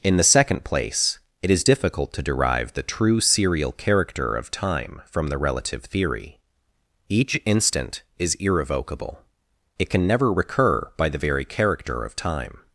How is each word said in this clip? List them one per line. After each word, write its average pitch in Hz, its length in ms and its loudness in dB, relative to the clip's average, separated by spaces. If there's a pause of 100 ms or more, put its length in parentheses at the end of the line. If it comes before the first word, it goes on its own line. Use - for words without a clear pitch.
In 92 140 4
the 87 60 4
second 135 400 4
place - 560 -2 (240)
it 92 80 2
is 90 120 4
difficult 92 520 2
to 76 100 -6
derive 64 500 0
the - 140 -6
true 113 320 2
serial 85 540 2
character 78 640 0
of - 140 -8
time 82 580 -6
from 78 180 -2
the 71 100 -2
relative 64 460 -4
theory. 76 560 -4 (680)
Each 117 380 0
instant 104 560 0 (160)
is 85 180 -2
irrevocable. 73 840 -2 (580)
It 90 120 -2
can 90 160 2
never 120 260 2
recur 87 640 0
by 80 120 2
the 73 100 -2
very 71 280 0
character 71 580 -2
of - 120 -10
time. 76 420 -6 (160)